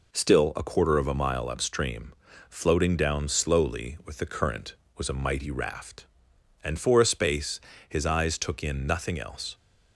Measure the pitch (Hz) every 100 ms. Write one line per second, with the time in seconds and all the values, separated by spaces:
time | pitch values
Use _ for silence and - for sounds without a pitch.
0 | _ - - 90 76 - - - 80 76
1 | 69 69 69 64 60 58 - - 67 57
2 | 60 - _ - - - 80 85 90 85
3 | 73 73 71 - - 85 71 58 60 73
4 | - - - - 76 55 - - _ -
5 | - 67 65 69 73 64 57 - - -
6 | - _ _ _ _ _ 80 76 131 120
7 | 113 - 82 73 - - - - - 78
8 | 76 80 82 - - - 78 69 69 87
9 | - 80 52 - - - _ _ _